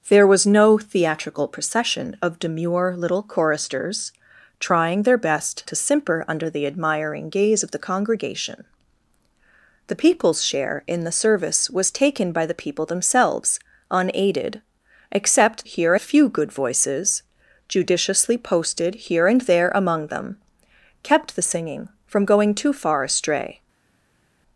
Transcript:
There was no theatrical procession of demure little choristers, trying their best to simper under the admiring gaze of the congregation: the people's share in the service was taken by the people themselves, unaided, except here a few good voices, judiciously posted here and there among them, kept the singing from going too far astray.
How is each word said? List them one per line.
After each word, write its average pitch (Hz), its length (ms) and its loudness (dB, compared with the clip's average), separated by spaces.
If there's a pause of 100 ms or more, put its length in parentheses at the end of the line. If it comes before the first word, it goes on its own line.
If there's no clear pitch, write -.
There 202 180 8
was 196 200 6
no 214 300 6
theatrical 160 680 -2
procession - 720 -4
of 170 180 -4
demure 175 580 -2
little 175 260 -2
choristers, 156 880 -2 (480)
trying 175 440 0
their 247 140 4
best - 500 -2
to - 80 -10
simper 180 520 0
under 160 240 -4
the 147 160 -4
admiring 156 640 -4
gaze 202 340 2
of 185 80 -8
the - 80 -8
congregation: 196 880 -4 (1200)
the - 100 -4
people's 311 460 2
share 143 440 -4
in 170 180 -4
the 170 80 -6
service 202 560 0
was 185 220 -2
taken 269 420 -2
by 160 140 -2
the 170 80 -6
people 156 320 -6
themselves, 180 760 0 (300)
unaided, 185 720 -2 (500)
except 220 540 2
here 170 320 0
a 208 140 0
few 294 200 6
good 151 240 -2
voices, 135 680 -2 (460)
judiciously 185 680 0
posted 175 600 -2
here 170 320 0
and 247 140 4
there 175 340 4
among 165 320 0
them, - 300 -10 (680)
kept 311 320 0
the 180 60 -2
singing 165 460 -6 (200)
from 202 180 0
going 208 280 4
too 285 200 0
far 151 300 -2
astray. - 580 -4 (920)